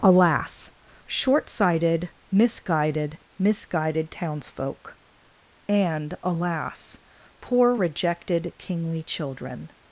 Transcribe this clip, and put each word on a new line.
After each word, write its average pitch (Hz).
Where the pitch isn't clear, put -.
Alas, 180
short -
sighted, 170
misguided 156
misguided 160
townsfolk! -
And, 165
alas, 170
poor 247
rejected 175
kingly 165
children! 139